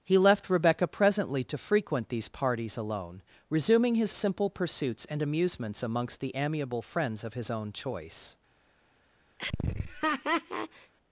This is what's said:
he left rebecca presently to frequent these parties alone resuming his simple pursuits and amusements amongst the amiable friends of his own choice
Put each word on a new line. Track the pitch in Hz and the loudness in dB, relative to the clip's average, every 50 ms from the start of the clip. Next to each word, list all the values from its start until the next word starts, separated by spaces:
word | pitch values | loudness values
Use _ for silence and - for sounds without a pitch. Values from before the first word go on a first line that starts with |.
| _ | _
he | - 185 | 4 4
left | 190 185 196 208 - - - | 6 8 6 6 4 2 0
rebecca | 185 170 156 170 160 - 185 | 2 6 6 4 4 4 0
presently | 165 - - 208 202 202 208 165 - 139 135 123 | -2 2 4 4 4 4 2 -4 -2 -2 -4 -4
to | - - 131 | -4 -8 -10
frequent | - - 208 214 208 - 156 127 110 _ | -2 2 2 2 2 2 -2 -2 -2 _
these | 123 113 - | -4 -6 -4
parties | - - - 139 127 120 113 117 110 - | -6 -6 -2 0 0 0 0 -4 -6 -6
alone | 123 110 107 107 101 90 85 87 98 - _ - - _ _ | -6 -4 -4 -4 -6 -6 -8 -14 -18 -20 _ -20 -20 _ _
resuming | 156 156 139 - 226 233 240 247 233 | -2 0 4 6 6 6 6 4 2
his | 226 226 202 | 2 0 0
simple | - - - 196 185 - 202 196 | -2 -2 -2 -2 0 0 -2 -2
pursuits | _ - 185 160 - - 151 127 110 - - | _ -2 -4 -4 -2 -2 -2 -2 -2 -4 -8
and | - 151 147 | -6 -4 -2
amusements | 151 143 151 160 175 180 - - 123 107 104 - - | -2 0 0 0 0 0 -2 -4 -6 -6 -6 -4 -4
amongst | 113 113 120 123 120 - - | -2 -2 -2 -4 -4 -6 -6
the | - 131 - | -6 -4 -2
amiable | 131 143 147 156 151 143 127 123 117 | -2 -2 -2 -2 -2 -4 -4 -4 -6
friends | 110 - - 175 151 120 110 104 - | -6 -4 -2 -2 -2 -2 -4 -6 -8
of | 113 - | -6 -6
his | 127 113 - | -6 -4 -4
own | 117 110 107 104 | -4 -4 -4 -6
choice | 101 - - 139 113 87 78 80 - - - - - _ _ _ _ _ _ _ _ _ _ _ _ _ _ _ _ _ _ _ _ _ - - - - - - - - - - - - - 311 294 262 - 294 339 311 - - - - - 330 - - - _ _ _ _ _ | -8 -6 -6 -6 -6 -6 -8 -10 -14 -14 -16 -16 -18 _ _ _ _ _ _ _ _ _ _ _ _ _ _ _ _ _ _ _ _ _ -4 -4 -2 -2 -2 -2 -2 -4 -6 -8 -6 -4 -2 -2 -2 -2 0 0 0 0 0 -4 -8 -8 -8 -8 -12 -20 -20 _ _ _ _ _